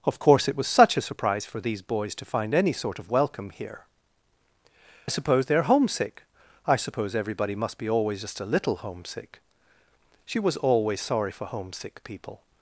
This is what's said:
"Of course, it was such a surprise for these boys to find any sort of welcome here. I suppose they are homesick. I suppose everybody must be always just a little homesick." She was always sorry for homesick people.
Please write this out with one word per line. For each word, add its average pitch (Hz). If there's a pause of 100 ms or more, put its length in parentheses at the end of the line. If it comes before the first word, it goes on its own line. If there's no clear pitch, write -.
"Of -
course, -
it 139
was 135
such -
a -
surprise 104
for -
these 104
boys 104
to -
find 110
any 175
sort 101
of 101
welcome 123
here. 107 (1200)
I -
suppose 135
they 147
are 135
homesick. 240 (440)
I 135
suppose 104
everybody 101
must 110
be 110
always 107
just 107
a 98
little 113
homesick." - (840)
She -
was 190
always 110
sorry 107
for -
homesick -
people. - (180)